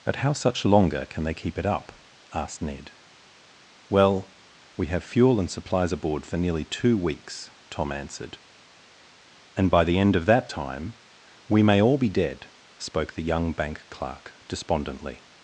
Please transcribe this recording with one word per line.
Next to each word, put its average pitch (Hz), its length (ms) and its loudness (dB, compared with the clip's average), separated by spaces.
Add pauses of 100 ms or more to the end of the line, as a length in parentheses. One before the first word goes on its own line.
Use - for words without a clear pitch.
"But - 140 -2
how 139 160 0
such - 320 -2
longer 87 400 4
can - 180 -6
they 80 100 -2
keep - 240 -6
it 87 80 -4
up?" 95 260 -4 (420)
asked 76 280 -8
Ned. 71 300 -10 (960)
"Well, 98 400 4 (460)
we 90 120 -2
have 85 160 -4
fuel 123 360 4
and 87 100 -2
supplies 90 420 -2
aboard 76 340 -4
for - 120 -6
nearly 85 260 0
two 117 340 0
weeks," - 540 -6 (180)
Tom 73 220 -6
answered. - 460 -12 (1200)
"And 95 140 2
by 85 140 6
the 87 160 2
end 98 160 4
of 82 100 0
that 113 240 4
time 73 480 -10 (520)
we 107 140 4
may 101 200 6
all 131 160 4
be 123 120 0
dead," 82 400 -4 (280)
spoke - 360 -6
the 82 100 -8
young 82 280 -2
bank 76 380 -8
clerk - 440 -12 (140)
despondently. 71 760 -6 (200)